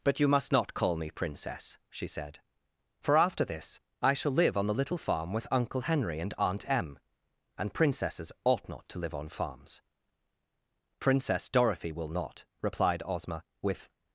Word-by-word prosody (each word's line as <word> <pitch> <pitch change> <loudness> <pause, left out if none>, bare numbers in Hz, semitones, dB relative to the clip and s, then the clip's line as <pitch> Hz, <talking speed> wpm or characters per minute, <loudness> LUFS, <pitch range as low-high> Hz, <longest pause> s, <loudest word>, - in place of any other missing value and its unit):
"But 140 0 +2
you 145 - +6
must 140 0 +4
not 130 -6 +3
call 85 - +1
me 80 -1 -5
'Princess'," 75 - -3
she - - -6
said; 75 -1 -3 0.6
"for - - +5
after - - +4
this - - 0 0.2
I 135 - +6
shall 145 +1 +1
live 170 -4 +4
on 100 +1 +1
the 105 - +2
little 135 +9 -1
farm 80 - -2
with 110 +2 -3
Uncle 130 0 +1
Henry 125 - 0
and 100 +5 -4
Aunt 95 +3 0
Em, 85 - 0 0.6
and 105 - -4
princesses 150 -5 +2
ought - - +3
not - - -12
to - - -6
live 85 -2 -4
on 75 +1 -6
farms." - - -5 1.2
"Princess 135 0 +4
Dorothy 115 -10 +3
will 80 -1 -6
not," 90 +2 -5
replied 85 -2 +1
Ozma 85 -3 -4 0.2
with - - -2
105 Hz, 170 wpm, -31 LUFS, 85-135 Hz, 1.2 s, you